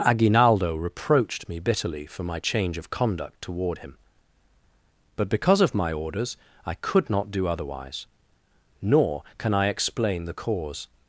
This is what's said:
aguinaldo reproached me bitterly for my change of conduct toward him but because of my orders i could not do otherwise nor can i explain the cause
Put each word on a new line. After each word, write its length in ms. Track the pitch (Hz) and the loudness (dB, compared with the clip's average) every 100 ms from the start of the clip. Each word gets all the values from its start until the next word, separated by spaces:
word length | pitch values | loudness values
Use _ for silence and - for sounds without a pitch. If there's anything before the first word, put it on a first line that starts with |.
aguinaldo 680 | 131 113 110 113 120 104 90 | 4 4 6 8 6 6 2
reproached 720 | 80 85 - - 147 110 - - | -2 -6 -8 2 2 2 -6 -8
me 100 | 85 | -4
bitterly 460 | 98 117 95 76 | -2 -2 -2 -6
for 180 | 76 - | -10 -8
my 160 | 87 85 | -6 -4
change 380 | - 113 92 82 | -2 -2 -2 -4
of 120 | - | -8
conduct 520 | - 123 87 71 _ | -2 -2 -2 -6 _
toward 380 | - 87 92 80 | -8 -4 -4 -4
him 180 | 71 65 _ _ _ _ _ _ _ _ _ _ _ - | -12 -18 _ _ _ _ _ _ _ _ _ _ _ -4
but 140 | 98 | -2
because 320 | 107 - 196 | 2 4 4
of 120 | 180 | 4
my 180 | 101 85 | 2 -2
orders 440 | 78 80 78 120 - _ _ - | -2 -4 -4 -6 -8 _ _ -10
i 80 | |
could 360 | 85 - 190 - | -6 0 0 2
not 220 | 101 104 | -2 -2
do 160 | 98 90 | -2 -2
otherwise 580 | 85 71 67 67 - - _ _ _ _ _ _ _ | -2 -6 -8 -10 -14 -16 _ _ _ _ _ _ _
nor 420 | 98 147 98 73 - - | 2 4 4 -2 -12 -4
can 160 | 110 | 0
i 140 | 101 98 | 2 2
explain 580 | 101 - - 110 90 85 | 0 -6 -2 -2 -2 -6
the 80 | |
cause 540 | 82 - 98 78 71 - _ | -6 -4 -4 -4 -10 -14 _